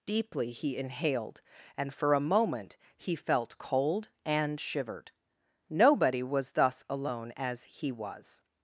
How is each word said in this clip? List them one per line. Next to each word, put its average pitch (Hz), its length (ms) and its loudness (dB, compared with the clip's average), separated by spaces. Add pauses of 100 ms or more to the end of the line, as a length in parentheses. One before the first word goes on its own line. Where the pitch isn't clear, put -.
Deeply, 156 460 -2
he 131 260 -4
inhaled, 127 640 -2 (360)
and 139 160 -4
for 147 220 4
a 143 120 2
moment, 175 480 0 (220)
he 175 180 -2
felt 131 440 0
cold 151 500 0 (160)
and 151 360 0
shivered. 117 520 -6 (560)
Nobody 160 560 4
was 135 280 -2
thus 131 360 2
alone 123 480 -4
as 127 280 -4
he - 280 -6
was. 104 500 -10 (220)